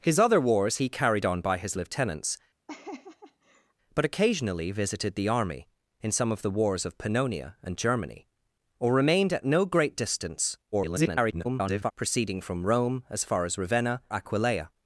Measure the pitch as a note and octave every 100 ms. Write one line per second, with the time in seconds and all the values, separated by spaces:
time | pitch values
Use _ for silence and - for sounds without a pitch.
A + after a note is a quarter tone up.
0 | E3+ D#3+ A#3 G#3 B2+ G#2+ G2+ - C3 -
1 | B2+ G#2+ G2+ F2+ F#2+ F#2 F#2 F#2+ E2+ -
2 | A#2+ D2+ - - _ _ - D4+ - D4
3 | - - - _ _ _ _ _ _ -
4 | D3 - A3 F#3+ A2+ F2 E2+ G2+ G2+ G2+
5 | G#2 G2+ G2+ A#2+ G2 C2+ - _ _ _
6 | A2 - A#2 G#2+ G#2 G2+ G#2+ F#2 F2+ -
7 | G#2+ A2+ C3+ E2+ C2+ - - F2 A#2 B2
8 | D2 A1 _ _ _ _ _ _ A#2+ C3
9 | C#3+ F3+ G3 E3+ C3+ D#3+ F#3+ E3+ D3+ -
10 | A2 - F2 D#2 - - _ G#2 F2 F2
11 | D#3+ - A2+ E2+ A#2+ G2 G2 G2 G#2 -
12 | A2+ B2 G2+ F#2+ - F2 F#2 A#2+ B2 B2+
13 | - G#2+ - G2 F2 - F#2 A#2 A#2+ B2
14 | _ G#2 - G#2+ A#2 G2+ D#2 _